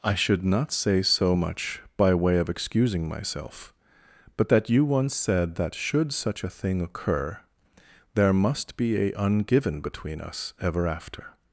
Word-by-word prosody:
I 105 -2 +1
should 95 0 +2
not 100 +11 +1
say 95 -2 +2
so 95 -1 +4
much 85 -2 -3
by 95 -3 +5
way 90 0 +3
of 85 - 0
excusing 90 -1 0
myself, - - -8 0.6
but - - +2
that 110 +1 +4
you 130 +5 +5
once 140 -2 +1
said, 85 -2 0
that - - -3
should 150 0 0
such 110 -8 -3
a - - -5
thing 95 0 -3
occur 85 0 -3 0.8
there 100 -2 +5
must 105 +9 0
be 115 -3 0
a 100 -1 +1
ungiven 105 - +1
between 75 +1 -8
us - - -8
ever 85 -1 -1
after. 80 0 -8
95 Hz, 160 wpm, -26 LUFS, 90-110 Hz, 0.8 s, by